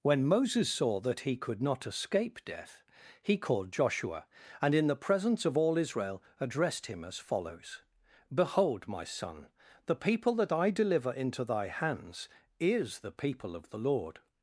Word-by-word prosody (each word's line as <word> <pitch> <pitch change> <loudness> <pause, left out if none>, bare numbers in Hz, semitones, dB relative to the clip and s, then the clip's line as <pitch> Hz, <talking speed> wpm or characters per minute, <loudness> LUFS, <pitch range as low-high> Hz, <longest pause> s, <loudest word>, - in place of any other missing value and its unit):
When 140 -2 +5
Moses 220 - +4
saw 105 -4 +1
that 125 -1 -1
he 135 -3 -1
could 120 -1 -5
not 135 -1 0
escape 205 +4 -1
death, - - -11 0.4
he 205 0 +3
called 95 - -1
Joshua, - - -1 0.3
and 145 +1 +4
in 155 0 +5
the 145 - +3
presence 195 +4 +2
of 160 -2 +1
all 160 +1 +4
Israel 95 - -2 0.2
addressed 135 +7 -1
him - - -9
as - - -8
follows: 395 -2 -6 0.5
"Behold, - - +2
my - - -7
son, - - -8 0.4
the - - +2
people 230 +3 +2
that 210 -7 +2
I 175 +6 +4
deliver 175 - +2
into 130 0 -3
thy 110 -4 -1
hands, - - -4 0.3
is 200 +6 +1
the - - -9
people 130 -11 -5
of 80 - -16
the 105 - -9
Lord. 115 - -1
145 Hz, 165 wpm, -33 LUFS, 125-195 Hz, 0.5 s, When